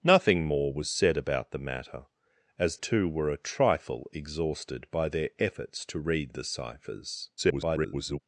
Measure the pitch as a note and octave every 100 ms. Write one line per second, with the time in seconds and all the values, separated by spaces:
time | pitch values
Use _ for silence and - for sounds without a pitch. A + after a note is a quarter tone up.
0 | E3 F#3 - F2 D#2 D2 C#2+ C#2 D2 -
1 | F#2 D2 C#2 C2+ A#1 C#2 C2+ B1+ - B1
2 | C2 _ _ _ _ - F2 - - A2+
3 | F2+ D#2 D2+ D2 - - C3 E2 - A#1+
4 | - D#2+ D2 D#2 D#2+ D2+ - B1+ - E2
5 | D#2+ D#2+ D#2 - G2+ - - - - E2
6 | D2+ E2 C#2 C2 - - A#1+ A1+ - G1+
7 | - - - - - C#2+ E2 D#2 D#2 C#2+
8 | - C#2+